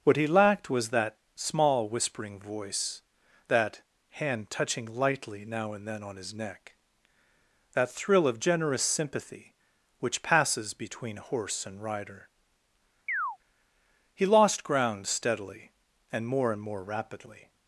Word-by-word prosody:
What - - +6
he 150 +1 +3
lacked 200 +4 +6
was 120 -4 0
that 110 -3 0 0.2
small 140 -8 +2
whispering 105 -2 -3
voice 105 -1 -4 0.5
that - - +2 0.3
hand 120 -9 -4
touching 140 -5 -2
lightly 115 -3 -2
now 110 -1 -5
and 105 0 -13
then 110 -1 -7
on 100 -1 -11
his 95 +2 -10
neck 105 -4 -10 1.0
that 125 -1 +2
thrill 195 -3 +4
of 120 -3 -1
generous 155 -4 +2
sympathy 155 -4 -2 0.4
which - - -2
passes 105 -2 +4
between 110 +1 -10
horse 100 - -4
and 95 +2 -14
rider. 105 -1 -8 1.9
He 195 - +2
lost 210 0 +7
ground 120 -9 0
steadily 100 -4 -2 0.4
and 115 +1 -4
more 125 -3 +1
and 105 - -9
more 105 -2 -8
rapidly. 105 +2 -9
115 Hz, 130 wpm, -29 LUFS, 105-135 Hz, 1.9 s, lost